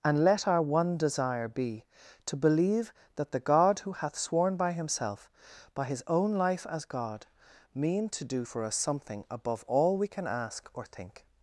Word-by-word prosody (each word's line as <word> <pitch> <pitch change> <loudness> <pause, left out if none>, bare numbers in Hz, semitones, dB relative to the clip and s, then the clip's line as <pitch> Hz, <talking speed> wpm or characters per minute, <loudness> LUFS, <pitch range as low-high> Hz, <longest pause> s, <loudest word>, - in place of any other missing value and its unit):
And 150 0 +4
let 195 +3 +5
our 175 -3 +5
one 165 +3 +2
desire 130 -6 0
be 115 -1 -5 0.4
to - - -3
believe 175 +10 +3 0.2
that 145 -1 -5
the 130 - -1
God 175 +9 +6
who 195 - -7
hath 150 -4 -6
sworn 180 +3 +1
by 180 -1 +1
Himself, 145 -12 -4 0.5
by 140 - -2
His 130 -2 -5
own 180 +6 +2
life 185 -2 +1
as 160 -1 -6
God, 115 -5 -7 0.5
mean 175 +11 -1
to 175 -8 -6
do 130 -1 -3
for 115 -1 -6
us 110 - -2
something 135 -9 -2
above 120 -1 -5
all 160 +10 +4
we 205 +1 0
can 195 -2 -8
ask 120 -5 -5
or - - -10
think. - - -16
150 Hz, 185 wpm, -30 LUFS, 125-180 Hz, 0.5 s, God